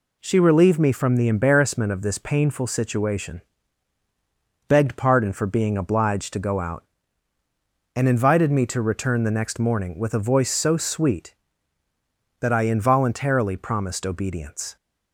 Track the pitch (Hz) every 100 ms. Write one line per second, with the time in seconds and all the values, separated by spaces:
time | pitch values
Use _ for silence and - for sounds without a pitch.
0 | _ _ - 185 175 156 185 156 147 127
1 | 131 123 117 110 127 143 139 - 107 95
2 | 101 95 - 147 147 - 127 - 113 107
3 | 107 101 - 85 _ _ _ _ _ _
4 | _ _ _ _ _ _ _ 147 139 -
5 | 131 127 104 95 104 113 110 101 90 107
6 | 107 101 - 101 101 98 85 85 _ _
7 | _ _ _ _ _ _ _ _ _ -
8 | 127 120 135 170 160 143 123 127 110 -
9 | 135 120 113 110 110 - 117 113 90 82
10 | 110 113 104 135 127 - 156 160 - -
11 | 156 90 - _ _ _ _ _ _ _
12 | _ _ _ _ 123 113 113 110 117 135
13 | 127 - 139 135 101 95 - 110 95 -
14 | 95 90 95 87 76 - - - _ _
15 | _